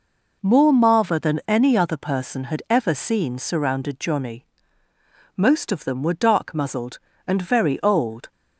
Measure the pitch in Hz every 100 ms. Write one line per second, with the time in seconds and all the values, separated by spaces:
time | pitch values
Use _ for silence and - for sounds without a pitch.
0 | _ _ _ _ 190 254 302 262 226 226
1 | 196 165 156 151 - 214 277 226 170 151
2 | - 135 127 135 127 147 - 247 190 147
3 | - 226 143 123 - 165 143 135 135 135
4 | - 147 127 117 _ _ _ _ _ _
5 | _ _ _ - 202 311 - 175 - 127
6 | 151 170 226 208 - 156 139 131 120 -
7 | _ _ - 190 175 247 175 135 208 196
8 | 117 117 - _ _